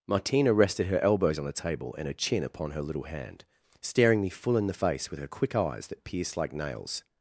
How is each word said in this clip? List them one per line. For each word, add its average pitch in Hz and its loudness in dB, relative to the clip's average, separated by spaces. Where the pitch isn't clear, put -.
Martina 120 4
rested 104 4
her 95 2
elbows 92 4
on 71 -4
the 71 -6
table 67 -6
and 76 -4
her 69 -4
chin 95 -2
upon 73 -6
her 76 -4
little 73 -6
hand, 69 -10
staring 113 4
me 95 -2
full 120 0
in 104 2
the 95 -2
face 87 -2
with 73 -8
her 69 -8
quick - -4
eyes 76 -2
that - -14
pierced 87 -6
like 73 -4
nails. 65 -8